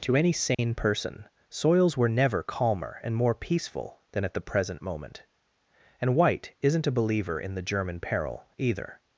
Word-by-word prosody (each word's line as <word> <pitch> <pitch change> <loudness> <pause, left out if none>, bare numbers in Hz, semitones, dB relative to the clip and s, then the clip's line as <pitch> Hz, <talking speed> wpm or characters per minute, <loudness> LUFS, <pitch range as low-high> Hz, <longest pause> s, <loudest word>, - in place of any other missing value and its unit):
To 130 - +2
any 165 +5 +5
sane 120 -7 +1
person 105 -3 -2 0.2
soils 175 0 +4
were 120 -2 +3
never 130 +3 +3
calmer 110 -9 -2
and 115 0 -2
more 120 0 +3
peaceful 170 0 -4
than - - -1
at - - -5
the - - -3
present - - -2
moment, 80 -7 -9 0.7
and 125 0 +2
White 170 +1 +3
isn't 155 +3 +3
a 130 -4 0
believer 110 -7 0
in 95 - -7
the 95 - -5
German 90 -2 -3
peril, - - -4
either. - - -3
120 Hz, 170 wpm, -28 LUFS, 100-140 Hz, 0.7 s, any